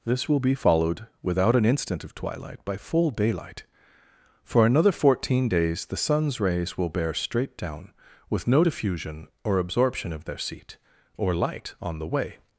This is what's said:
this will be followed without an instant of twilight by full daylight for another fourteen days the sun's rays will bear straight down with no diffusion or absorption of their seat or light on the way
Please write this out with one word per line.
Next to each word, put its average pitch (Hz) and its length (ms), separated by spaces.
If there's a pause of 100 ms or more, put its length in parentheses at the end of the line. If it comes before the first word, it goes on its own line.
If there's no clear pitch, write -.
this 123 240
will 147 120
be 131 160
followed 85 540 (140)
without 92 340
an 113 100
instant 110 380
of - 120
twilight - 480
by 98 140
full 165 340
daylight 107 540 (760)
for 117 220
another 151 260
fourteen 131 580
days 85 380
the 98 100
sun's 151 420
rays 87 380
will 87 120
bear 82 240
straight - 440
down 82 360 (360)
with - 180
no 135 160
diffusion 90 720 (140)
or 101 140
absorption 92 540
of 78 140
their 69 120
seat - 400 (400)
or 95 160
light 117 480
on 82 180
the 80 80
way 117 320 (200)